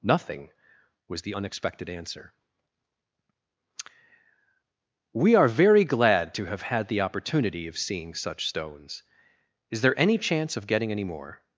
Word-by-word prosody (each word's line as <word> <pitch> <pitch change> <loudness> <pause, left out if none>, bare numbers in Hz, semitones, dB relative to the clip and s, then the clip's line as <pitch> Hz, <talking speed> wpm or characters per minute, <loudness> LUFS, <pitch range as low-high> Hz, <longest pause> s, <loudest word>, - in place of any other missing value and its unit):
"Nothing," 70 0 -1 0.6
was 85 -2 -8
the 105 +2 -8
unexpected 100 -3 -7
answer. 85 -1 -11 2.8
"We 230 - +5
are 200 - +7
very 200 - +6
glad 120 -5 +3
to - - -4
have - - -8
had 110 -4 -2
the 105 -1 -1
opportunity 95 - -2
of 80 - -13
seeing 85 -5 -5
such - - -5
stones. 75 -2 -8 0.7
Is 115 -1 -5
there 130 0 +3
any 210 +9 +5
chance 165 -7 -2
of 100 - -8
getting 110 0 0
any 105 -1 -4
more?" 80 -7 -11
105 Hz, 135 wpm, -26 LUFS, 85-140 Hz, 2.8 s, are